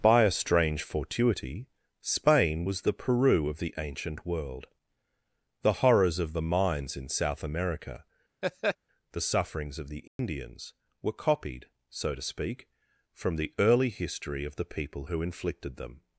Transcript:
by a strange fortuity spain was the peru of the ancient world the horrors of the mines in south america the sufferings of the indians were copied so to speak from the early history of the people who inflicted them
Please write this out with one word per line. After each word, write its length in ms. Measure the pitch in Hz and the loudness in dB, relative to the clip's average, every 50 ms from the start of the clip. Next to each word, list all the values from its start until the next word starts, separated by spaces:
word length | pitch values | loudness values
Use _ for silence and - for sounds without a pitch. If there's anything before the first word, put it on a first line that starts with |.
by 220 | - 113 117 120 113 | 8 8 8 8 6
a 80 | 101 | 4
strange 500 | - - - - 87 85 82 78 78 73 | 2 0 0 4 4 4 4 4 0 -2
fortuity 840 | - - - 78 69 _ - - 120 123 98 - - 64 71 98 127 _ _ _ _ _ _ _ | -4 -4 -4 -4 -4 _ 0 2 2 2 2 0 -4 -8 -8 -10 -12 _ _ _ _ _ _ _
spain 640 | - - - - - 151 156 135 95 78 78 80 87 | -6 -4 -4 2 4 4 6 6 4 2 2 0 -2
was 180 | 95 98 - | -2 -4 0
the 120 | - 104 101 | -2 -2 -2
peru 560 | - - - 123 120 131 135 104 82 73 73 | 0 -2 0 2 4 4 4 4 4 2 0
of 80 | 76 - | -2 -2
the 160 | 87 82 - | -6 -4 -4
ancient 480 | - 78 73 69 - - 82 78 76 - | -6 -6 -6 -8 -6 -6 -6 -8 -6 -4
world 420 | 87 85 82 73 67 64 65 - _ _ _ _ _ _ _ _ _ _ _ _ _ _ _ _ _ _ _ | -4 -4 -4 -4 -6 -8 -10 -14 _ _ _ _ _ _ _ _ _ _ _ _ _ _ _ _ _ _ _
the 220 | - 107 101 - - | 2 2 2 4 6
horrors 340 | 127 120 104 95 90 80 90 | 6 6 8 6 4 2 0
of 140 | 85 78 | -4 -2
the 100 | 78 82 | -2 -2
mines 540 | 80 82 85 92 98 92 80 73 69 67 - | 0 2 2 2 2 2 0 -2 -4 -6 -8
in 140 | 69 65 65 | -10 -8 -6
south 340 | - - 82 73 73 - - | -2 -2 0 -2 -2 -4 -6
america 600 | 76 76 85 92 90 80 - - 76 62 - - _ _ _ _ _ _ _ - - _ _ - 214 - _ _ _ _ _ _ _ | -4 -4 -2 -2 -2 -4 -4 -8 -12 -12 -14 -16 _ _ _ _ _ _ _ -6 -6 _ _ -4 -4 -4 _ _ _ _ _ _ _
the 160 | - 85 - | -6 -6 -4
sufferings 540 | - - 101 90 - - 80 76 73 71 78 | 0 0 0 0 0 -4 -6 -6 -6 -8 -10
of 80 | 73 69 | -8 -8
the 160 | 73 69 - | -10 -12 -12
indians 720 | - _ - 127 98 78 67 62 58 60 65 - - _ _ _ _ _ _ | -12 _ -6 -6 -4 -4 -6 -8 -10 -14 -16 -18 -18 _ _ _ _ _ _
were 160 | - 104 - - | -6 -6 -6 -2
copied 480 | - 156 151 - - 76 64 64 - _ _ _ _ _ | 0 0 0 0 -2 -10 -10 -10 -16 _ _ _ _ _
so 240 | - - - 78 69 | -12 -6 -4 -4 -4
to 80 | 65 | -4
speak 460 | - - - - 76 90 123 - - _ _ _ _ _ _ _ _ _ | -8 -10 -6 -4 -4 -4 -4 -8 -14 _ _ _ _ _ _ _ _ _
from 260 | _ - - 98 82 78 | _ -4 -4 -2 -2 -2
the 140 | 80 78 _ - | -4 -4 _ 2
early 320 | 101 107 120 123 135 123 | 4 4 6 4 2 -2
history 540 | - - 90 76 - - - 76 71 69 71 | -2 -4 -6 -6 -6 -8 -8 -6 -6 -6 -6
of 100 | 71 - | -6 -6
the 120 | - 85 | -6 -8
people 400 | _ - - 73 69 - 71 69 | _ -4 -6 -6 -6 -6 -10 -6
who 180 | 80 87 80 | -4 -4 -2
inflicted 560 | 82 90 90 - - 87 - _ - 73 65 - | -2 -4 -6 -4 -4 -4 -4 _ -10 -12 -10 -10
them 240 | 65 58 60 69 _ _ _ | -12 -12 -12 -18 _ _ _